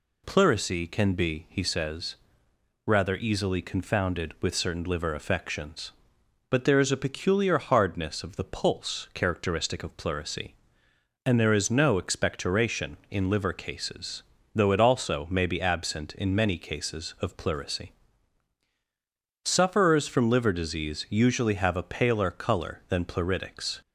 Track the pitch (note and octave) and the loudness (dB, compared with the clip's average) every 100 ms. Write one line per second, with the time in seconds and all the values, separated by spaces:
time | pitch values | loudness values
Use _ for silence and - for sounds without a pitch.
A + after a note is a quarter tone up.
0 | _ _ - - G3 G#2+ - F2+ E2+ - | _ _ 0 4 4 4 -2 -4 -4 0
1 | G2+ F2+ E2+ D#2 - - F#2 F2+ D#2 D#2+ | 2 2 0 -2 -6 -6 -4 -2 -4 -6
2 | - - _ _ _ _ _ _ - G#2 | -10 -14 _ _ _ _ _ _ 2 2
3 | F#2+ F#2+ A2+ G2+ G2 F#2 - F#2+ - G#2+ | 2 -2 0 0 0 -2 -2 -4 0 0
4 | F#2+ F2 D#2+ - F2+ - F#2 E2+ F2 F2 | 0 -2 -6 -4 -2 -2 -4 -4 -2 -2
5 | E2 D2 - F2+ - - D2+ - - _ | -2 -4 -2 -4 -2 -10 -10 -12 -16 _
6 | _ _ _ _ _ B2+ D3 C#3 C3+ C3+ | _ _ _ _ _ 0 4 4 4 0
7 | C3+ - - G3 G3 D#3 - B2 F#2+ E2+ | -2 -2 0 2 2 0 4 4 4 0
8 | D#2 - E2 - - - F3+ - - - | -6 -8 -10 -8 -8 0 0 0 -6 -10
9 | - - F#2 E2 - E2 - E2+ E2 - | -10 -2 -2 0 -2 -2 -4 -6 -10 -6
10 | F2 D2 D2 - - _ _ _ _ _ | -4 -4 -6 -10 -10 _ _ _ _ _
11 | _ _ - A#2+ A2 G#2 G2 A#2+ D3+ F#2+ | _ _ 2 4 6 4 2 2 2 2
12 | - - F2+ - F#2 G2 A2+ - C#2 C#2+ | -2 -2 -2 -2 0 2 0 -2 -8 -10
13 | _ G2+ F#2 G#2 F#2+ - - - - - | _ -2 0 0 0 -6 -10 -8 -10 -10
14 | F#2 - _ _ _ G#2+ G2+ G2 A#2 B2+ | -12 -12 _ _ _ 2 4 6 6 4
15 | - D2+ D#2 F#2 F2+ E2+ F#2 E2+ - D#2 | -2 -4 -2 0 0 0 0 -2 -4 -8
16 | D2+ - G2 G2 A2 E2+ - D2+ - D#2+ | -10 -4 -2 0 0 -2 -6 -8 -8 -8
17 | D#2+ - F#2+ - F#2+ D2+ C#2 - - _ | -12 -6 -8 -4 -4 -4 -6 -10 -10 _
18 | _ _ _ _ _ _ _ _ _ _ | _ _ _ _ _ _ _ _ _ _
19 | _ _ _ _ - - F#3 G#3 F3+ D#3 | _ _ _ _ -2 2 4 4 6 4
20 | - C#3+ A#2 B2 A#2 F2 D#2+ D#2+ D2+ D2+ | 2 2 4 4 4 0 -4 -4 -4 -6
21 | - G#2 B2 B2 A2+ F#2+ F#2 F2 - - | -2 4 4 4 0 2 0 0 -6 0
22 | B2 A2 F#2 - - G2+ D2+ - _ F2+ | 0 2 0 -2 0 0 0 -12 _ -2
23 | E2+ - F2 F#2 - - - - _ | -2 -2 -2 -2 -4 -10 -10 -10 _